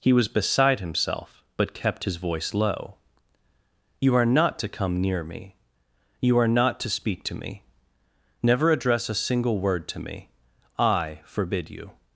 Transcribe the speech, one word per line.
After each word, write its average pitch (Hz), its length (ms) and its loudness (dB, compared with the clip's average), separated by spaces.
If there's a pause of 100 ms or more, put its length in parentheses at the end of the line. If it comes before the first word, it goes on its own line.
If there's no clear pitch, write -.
He 131 120 6
was 120 140 6
beside 135 520 2
himself, - 640 -6 (140)
but - 180 -2
kept - 300 -4
his 90 100 -2
voice 85 400 -4
low. 101 400 -2 (1040)
"You 131 160 4
are 120 100 4
not 143 340 2
to 101 100 -4
come 90 300 0
near 92 240 0
me. 87 340 -12 (640)
You 123 200 4
are 117 80 4
not 120 320 2
to - 100 -6
speak - 360 -4
to - 100 -6
me. 87 300 -12 (760)
Never 127 300 4
address 123 380 0
a 110 120 -4
single 120 380 0
word 92 300 0
to - 100 -10
me. 82 320 -10 (480)
I 85 440 0
forbid 92 460 -4
you." 87 220 -14 (240)